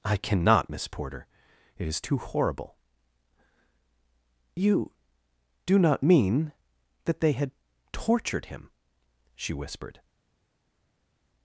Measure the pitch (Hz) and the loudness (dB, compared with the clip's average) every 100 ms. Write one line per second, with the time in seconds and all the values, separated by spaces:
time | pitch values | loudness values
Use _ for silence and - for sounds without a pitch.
0 | 104 101 - 190 170 185 - - - - | -2 -4 0 2 4 4 2 -10 -10 -10
1 | 69 67 - _ _ _ _ - 80 78 | -10 -10 -18 _ _ _ _ -8 -6 -6
2 | - 131 - 147 113 71 - _ _ _ | -4 -4 -2 -2 -2 -2 -12 _ _ _
3 | _ _ _ _ _ _ _ _ _ _ | _ _ _ _ _ _ _ _ _ _
4 | _ _ _ _ _ - 202 185 - _ | _ _ _ _ _ -2 2 2 -2 _
5 | _ _ _ _ _ _ - 196 170 143 | _ _ _ _ _ _ 2 4 6 4
6 | 151 170 95 123 156 _ _ _ _ _ | 6 6 4 0 -4 _ _ _ _ _
7 | - 165 160 123 139 _ _ _ _ - | -6 -2 -2 0 -6 _ _ _ _ -8
8 | - 233 - 82 - - - _ _ _ | -2 -2 -2 -8 -8 -16 -16 _ _ _
9 | _ _ _ - - 71 71 - - - | _ _ _ -14 -8 -8 -8 -12 -16 -16
10 | _ _ _ _ _ _ _ _ _ _ | _ _ _ _ _ _ _ _ _ _
11 | _ _ _ _ | _ _ _ _